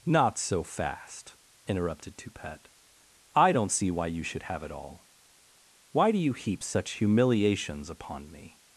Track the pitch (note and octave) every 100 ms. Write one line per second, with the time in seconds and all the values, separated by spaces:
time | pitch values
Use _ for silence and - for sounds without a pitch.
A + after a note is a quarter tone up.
0 | C3+ D#3 A#2+ - - F#2 D#2 - D2+ -
1 | - - - - _ _ - F#2+ F2 -
2 | - - A#2+ - - D#2 - _ _ _
3 | _ _ _ D3 F3+ C#3+ G2 - F#2+ F2
4 | E2+ E2 D#2+ - - E2+ D2+ C#2+ C#2+ -
5 | _ _ _ _ _ _ _ _ _ C#3+
6 | G#3+ G#3+ D#3 B2 - - - G#2 - -
7 | G#2 G#2+ B2+ A2+ G#2 G2+ - D2 C#2+ E2
8 | - C#2+ D2 E2+ - - _